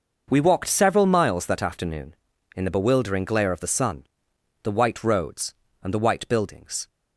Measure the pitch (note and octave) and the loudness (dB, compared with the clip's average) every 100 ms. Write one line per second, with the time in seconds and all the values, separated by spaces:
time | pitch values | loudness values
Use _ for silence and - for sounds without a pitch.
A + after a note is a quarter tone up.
0 | _ _ - C#3 D#3+ E3+ - - G3 G3+ | _ _ 0 2 4 2 0 2 4 4
1 | F#3+ F#3 C#3+ F2+ - F#2+ F#2 - F2 D#2 | 4 4 2 0 -2 -2 -4 -4 -6 -6
2 | C#2 - _ _ _ - F#2+ F#2+ G#2 C3 | -10 -18 _ _ _ -6 -2 0 2 2
3 | G#2 G2 F#2 A2 G2 F2 F2+ - B2 C#2+ | 0 -4 -2 0 0 -2 -4 -2 -2 -4
4 | - _ _ _ _ _ A2 G2+ A#2+ - | -16 _ _ _ _ _ -4 0 0 0
5 | A2 G2+ D2+ - - _ _ _ F#2+ G#2+ | 0 0 -2 -8 -12 _ _ _ -4 0
6 | A2 F#2+ - A#2 G2 D2+ - - - _ | 0 0 -2 -2 -2 -10 -12 -12 -12 _
7 | _ | _